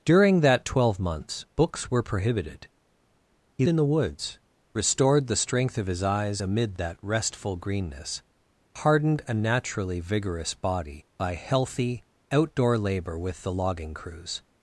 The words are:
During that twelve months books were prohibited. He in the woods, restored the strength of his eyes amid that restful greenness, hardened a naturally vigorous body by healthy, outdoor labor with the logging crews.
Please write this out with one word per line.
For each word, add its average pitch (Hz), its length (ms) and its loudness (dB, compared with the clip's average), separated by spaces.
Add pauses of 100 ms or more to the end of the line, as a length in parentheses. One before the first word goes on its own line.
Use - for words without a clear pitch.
During 190 380 6
that 131 240 6
twelve 117 340 2
months 85 460 -4 (100)
books - 360 0
were 123 100 2
prohibited. 101 680 -2 (840)
He 131 140 2
in 170 80 2
the 156 80 4
woods, 139 560 -2 (320)
restored 135 560 2
the 107 80 0
strength 123 420 0
of 98 100 -2
his 90 140 -2
eyes 101 400 0
amid 101 360 0
that 87 260 -6
restful 104 540 -2
greenness, 85 680 -6 (540)
hardened 151 500 2
a 120 80 -4
naturally 107 680 -2
vigorous 87 540 -4
body 80 520 -4 (120)
by 90 160 -4
healthy, 123 720 -4 (260)
outdoor 135 480 2
labor 92 400 -2
with 90 240 -6
the 92 100 -4
logging 90 420 -2
crews. 82 500 -12 (180)